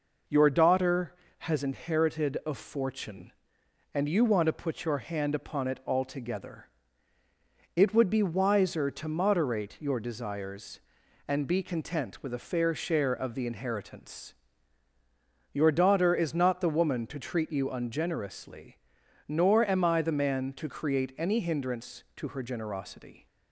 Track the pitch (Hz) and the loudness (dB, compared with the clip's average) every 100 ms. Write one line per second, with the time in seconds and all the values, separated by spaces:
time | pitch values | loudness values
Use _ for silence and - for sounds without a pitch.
0 | _ _ _ 147 147 135 165 185 180 175 | _ _ _ 6 6 8 6 6 2 0
1 | 175 _ _ _ - 156 135 - - 160 | -2 _ _ _ -2 -2 -2 -6 -2 2
2 | 160 151 147 135 - 135 - 143 135 - | 2 2 -2 -2 -6 -8 -8 -4 -4 -4
3 | - 95 101 _ _ _ _ _ _ 147 | -12 -12 -16 _ _ _ _ _ _ -2
4 | 143 185 233 196 160 - 170 - 170 143 | 2 4 4 4 4 0 -6 -4 -2 -2
5 | - 165 147 147 - 147 131 131 - 131 | -2 -2 0 -2 -4 -4 -2 -4 -2 -2
6 | 131 143 117 107 101 104 - _ _ _ | -2 -6 -6 -6 -8 -16 -20 _ _ _
7 | _ _ _ _ _ _ _ - 196 220 | _ _ _ _ _ _ _ 4 6 6
8 | 196 220 196 165 190 208 185 165 143 - | 4 2 2 2 2 4 2 0 -4 -4
9 | 156 156 196 190 139 110 104 - 147 127 | -6 0 0 2 0 -2 -4 -6 -4 -2
10 | 113 110 110 101 98 98 - - _ _ | -4 -6 -6 -6 -6 -10 -14 -20 _ _
11 | _ _ - 147 139 185 185 170 - 170 | _ _ -4 -2 0 -2 -2 -6 -2 -4
12 | 113 - 135 120 - 170 165 156 - 160 | -4 -8 -8 -8 -2 0 0 0 0 2
13 | 135 127 127 117 120 107 123 110 - 101 | 2 0 -4 -4 -4 -4 -4 -6 -6 -16
14 | - - - _ _ _ _ _ _ _ | -16 -18 -18 _ _ _ _ _ _ _
15 | _ _ _ _ _ 139 156 147 185 196 | _ _ _ _ _ 4 4 6 4 6
16 | 175 175 156 170 180 180 170 151 165 123 | 4 2 0 2 2 2 0 2 2 0
17 | 113 143 - 175 160 143 131 127 120 123 | -4 -8 -2 -2 0 -2 -2 -2 -4 -2
18 | 175 147 101 - - - 127 - _ _ | -2 -4 -6 -10 -16 -16 -16 -20 _ _
19 | _ _ - 151 185 220 214 185 175 165 | _ _ -4 2 4 4 4 2 2 2
20 | 160 147 143 135 131 131 147 - 151 135 | 2 2 2 0 -2 -6 -8 -4 0 0
21 | 131 - 175 226 170 151 127 120 - - | -2 -4 0 0 0 -2 -2 -6 -8 -18
22 | _ - 135 135 120 117 110 98 95 - | _ -8 -6 -6 -6 -6 -4 -6 -8 -16
23 | 104 101 _ _ _ | -18 -20 _ _ _